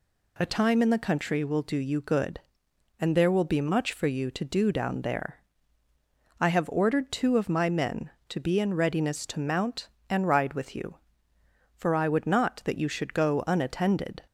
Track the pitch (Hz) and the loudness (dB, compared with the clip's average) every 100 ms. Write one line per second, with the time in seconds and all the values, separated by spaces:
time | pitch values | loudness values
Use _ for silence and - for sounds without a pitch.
0 | _ _ _ - 175 - 220 233 233 226 | _ _ _ -6 -4 2 4 4 4 2
1 | - 151 - 151 143 151 147 147 135 147 | 2 -2 0 -2 0 -2 0 -4 0 -4
2 | - 151 - - _ _ _ _ _ _ | 0 0 0 -6 _ _ _ _ _ _
3 | 160 165 175 185 170 147 147 214 - - | 0 4 4 4 2 0 0 -2 -2 -4
4 | 151 131 131 - 143 185 214 139 123 131 | -2 -2 -6 -6 -4 0 0 0 -4 -4
5 | 123 120 - - _ _ _ _ _ _ | -4 -6 -8 -14 _ _ _ _ _ _
6 | _ _ _ _ 170 175 156 - 208 285 | _ _ _ _ 2 2 0 0 2 2
7 | 262 - 254 240 202 165 170 170 135 - | -2 -2 2 2 2 0 2 2 0 -4
8 | 151 _ _ 160 147 190 208 170 165 160 | -10 _ _ -6 0 0 0 0 0 0
9 | 151 147 - - 143 165 226 - - _ | -2 -4 -8 -6 -2 0 -2 -6 -14 _
10 | _ 190 185 143 139 147 131 - - - | _ -2 4 4 2 -4 -8 -10 -10 -12
11 | _ _ _ _ _ _ _ _ 175 160 | _ _ _ _ _ _ _ _ 0 2
12 | 156 156 156 214 254 - - - 147 - | 2 0 2 2 2 -2 -6 -4 -4 -4
13 | 147 - 156 143 - 180 131 - 180 185 | -4 0 2 2 0 0 0 -2 0 0
14 | - - - | -2 -12 -18